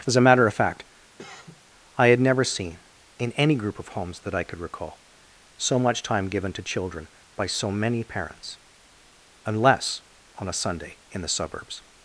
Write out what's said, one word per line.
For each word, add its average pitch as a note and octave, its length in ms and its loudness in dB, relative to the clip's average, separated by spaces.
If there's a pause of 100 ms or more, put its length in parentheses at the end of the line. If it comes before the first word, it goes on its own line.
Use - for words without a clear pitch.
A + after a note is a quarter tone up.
As A#2+ 80 0
a B2 60 6
matter B2+ 260 8
of G#2 60 2
fact, - 300 0 (1120)
I B2 120 6
had A#2+ 120 8
never C3 240 4
seen, F2 360 -6 (400)
in A#2+ 140 -4
any D3+ 200 4
group G#2 240 -2
of - 120 -14
homes F2+ 320 -8
that F#2+ 120 -6
I F2 80 -2
could E2+ 180 -10
recall, E2 400 -10 (560)
so - 220 0
much B2 240 2
time G2 260 -2
given F#2+ 260 -4
to F#2 100 -10
children F2 440 -6 (280)
by G2+ 100 -4
so - 240 -4
many A2+ 320 -2
parents, - 560 -10 (880)
unless A2 560 2 (380)
on G2+ 80 -6
a F2 60 -6
Sunday E2+ 440 -6 (140)
in F#2+ 100 -8
the D#2+ 60 -6
suburbs. - 580 -8 (180)